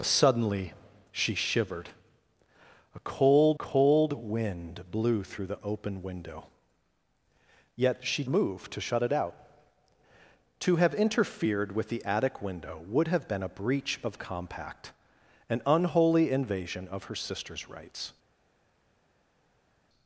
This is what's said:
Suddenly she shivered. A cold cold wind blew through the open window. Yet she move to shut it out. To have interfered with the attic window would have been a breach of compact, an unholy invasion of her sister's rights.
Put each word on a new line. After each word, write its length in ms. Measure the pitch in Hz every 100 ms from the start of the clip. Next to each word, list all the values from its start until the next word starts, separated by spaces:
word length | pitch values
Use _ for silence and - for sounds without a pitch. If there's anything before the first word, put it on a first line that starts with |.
Suddenly 680 | - - 139 117 110 98 92 - - - _
she 240 | - -
shivered. 540 | 107 - 120 101 87 - - _ _ _ _ _ _ - - _
A 40 | -
cold 600 | - - 135 143 156
cold 600 | 147 - 135 139 151 156
wind 720 | 135 113 113 110 87 82 82 90
blew 340 | 110 117 110
through 240 | 95 - 92
the 120 | 98
open 400 | 104 104 104 95
window. 440 | 92 92 80 78 - _ _ _ _ _ _ _ _ _ _ _ _ -
Yet 280 | 127 123
she 200 | - - 131
move 420 | 170 123 92 -
to 100 | -
shut 220 | - 120
it 100 | 120
out. 220 | 147 87 - - _ _ _ _ _ _ - - _ _ _
To 160 | - 165
have 180 | 170
interfered 800 | - 214 226 196 - 113 101 101
with 140 | 98 104
the 140 | 117
attic 360 | - 104 131 -
window 420 | 101 90 78 80 87
would 200 | 123 160
have 200 | 170 -
been 140 | 98
a 60 | 92
breach 500 | - 104 139 - -
of 160 | 117 -
compact, 720 | - 90 90 - 76 - - _ _ _ _ _ _
an 120 | 117 139
unholy 640 | 160 175 170 165 165 156
invasion 580 | 135 117 98 87 92 92
of 160 | 95
her 100 | -
sister's 540 | 107 - 95 - 82 -
rights. 440 | - 85 - - _ _ _ _ _ _ _ _ _ _ _ _ _ _ _ _ _ _ _